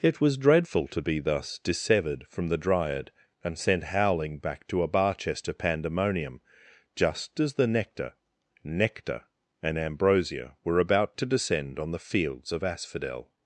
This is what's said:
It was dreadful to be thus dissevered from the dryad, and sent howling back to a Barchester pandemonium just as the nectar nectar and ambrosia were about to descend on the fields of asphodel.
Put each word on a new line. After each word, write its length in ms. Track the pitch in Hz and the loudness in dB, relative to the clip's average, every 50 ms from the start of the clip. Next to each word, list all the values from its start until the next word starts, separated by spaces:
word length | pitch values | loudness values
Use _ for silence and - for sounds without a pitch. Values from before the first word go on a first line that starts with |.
It 180 | - 165 151 - | 4 2 4 4
was 180 | 147 147 139 | 2 2 2
dreadful 500 | 131 131 143 151 170 170 - - 87 71 | 4 6 6 6 6 4 2 0 0 0
to 140 | 69 - 85 | 0 -4 -2
be 180 | 71 76 80 78 | 0 0 0 2
thus 400 | 71 78 76 71 69 - - - | 2 2 0 0 -2 -8 -14 -6
dissevered 680 | _ 90 85 - - - 113 104 82 76 71 64 - | _ -2 -2 -2 2 2 2 2 2 -2 -6 -6 -10
from 200 | _ - - 87 | _ -6 -6 -2
the 100 | 80 85 | -2 -2
dryad, 540 | 80 82 92 95 90 82 76 71 67 65 - _ _ _ _ _ _ - | -2 0 0 0 2 0 -2 -4 -6 -6 -10 _ _ _ _ _ _ -8
and 140 | 87 82 | -8 -8
sent 260 | - - - 95 87 78 | -2 0 2 2 2 0
howling 540 | - 95 98 104 101 92 80 78 76 76 73 | -2 0 2 2 2 2 0 -2 -4 -6 -6
back 280 | - 80 71 - - | -6 -6 -8 -8 -8
to 140 | - 98 90 | -4 -2 0
a 60 | 85 | 0
Barchester 680 | 80 90 98 95 98 95 - - - 76 - - - 80 | 2 2 2 2 2 0 -2 -6 -6 -6 -6 -6 -10 -8
pandemonium 880 | - - 87 82 80 78 80 82 87 98 104 98 87 76 65 64 - _ _ _ _ - - - _ _ _ _ | -2 -2 -2 -2 -2 -4 -4 -2 0 0 0 0 -2 -4 -6 -10 -16 _ _ _ _ -20 -20 -20 _ _ _ _
just 460 | - 90 80 76 - - - _ - | 0 0 0 0 -4 -12 -10 _ -2
as 140 | 156 147 - | -2 -2 0
the 140 | - 131 | 0 0
nectar 460 | 113 113 117 101 _ _ - 67 62 _ _ _ _ _ _ _ _ _ _ _ | 2 2 -2 -2 _ _ -10 -10 -10 _ _ _ _ _ _ _ _ _ _ _
nectar 580 | 71 80 90 107 117 _ - _ - 62 58 - _ _ _ _ _ _ _ - | -6 0 2 2 0 _ -6 _ -8 -8 -8 -10 _ _ _ _ _ _ _ -4
and 140 | 80 80 | -4 -2
ambrosia 800 | 80 80 78 76 76 98 98 98 95 82 - 78 65 62 67 - _ _ | -2 -2 -4 -2 2 4 4 4 4 2 -2 -8 -10 -10 -12 -16 _ _
were 140 | 85 85 | 0 2
about 380 | 87 87 87 101 98 104 - _ | 2 4 4 4 4 4 0 _
to 80 | - 139 | -6 -2
descend 540 | 127 131 127 - - 90 76 71 69 65 67 | -2 0 -2 0 0 -2 -2 -2 -6 -8 -6
on 120 | 76 80 | -6 -6
the 140 | 85 85 - | -6 -8 -8
fields 460 | - - 101 80 71 65 64 _ - | -2 0 0 0 0 -4 -8 _ -6
of 120 | 85 80 92 | -6 -4 -4
asphodel. 680 | 92 85 - - - - - 71 65 62 62 60 _ _ _ _ | -4 -6 -6 -12 -10 -8 -8 -6 -6 -8 -10 -12 _ _ _ _